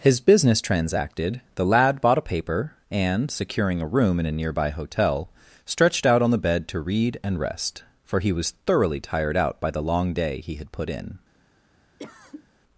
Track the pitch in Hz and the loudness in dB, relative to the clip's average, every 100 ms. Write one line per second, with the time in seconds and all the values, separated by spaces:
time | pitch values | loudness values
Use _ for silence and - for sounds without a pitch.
0 | 139 127 - 202 139 110 - 90 80 78 | 4 4 6 6 6 2 0 0 0 -2
1 | 73 - 87 123 _ - 92 113 131 139 | -4 -4 -4 -4 _ -2 2 4 2 2
2 | 120 139 - 85 - 82 151 _ _ 101 | 2 2 0 -6 -2 -4 -4 _ _ -2
3 | 92 95 143 - 95 - 101 87 78 120 | 0 0 -4 -6 -6 -2 0 0 -2 2
4 | 107 87 80 78 80 78 76 73 73 - | 2 2 0 -2 -2 -2 -2 -4 -6 0
5 | 95 71 82 _ _ _ - - 170 - | 0 0 -6 _ _ _ -12 2 2 4
6 | 123 120 117 117 87 85 - 87 78 107 | 4 4 4 2 2 0 -2 -6 -2 -2
7 | 120 - 101 87 - - - - - _ | -2 -4 -4 -2 -4 -4 -10 -10 -20 _
8 | _ 98 98 85 82 _ - 175 92 71 | _ -2 0 -2 -4 _ 0 2 2 -2
9 | - 80 76 85 78 - 82 76 76 87 | -4 -2 0 0 0 -2 -4 -2 -2 0
10 | 90 82 80 65 - 76 76 - 78 62 | 0 -2 -4 -4 -8 -10 -10 -8 -8 -8
11 | 65 95 _ _ _ _ _ _ _ _ | -10 -16 _ _ _ _ _ _ _ _
12 | 285 - - 302 _ _ _ | -20 -20 -20 -20 _ _ _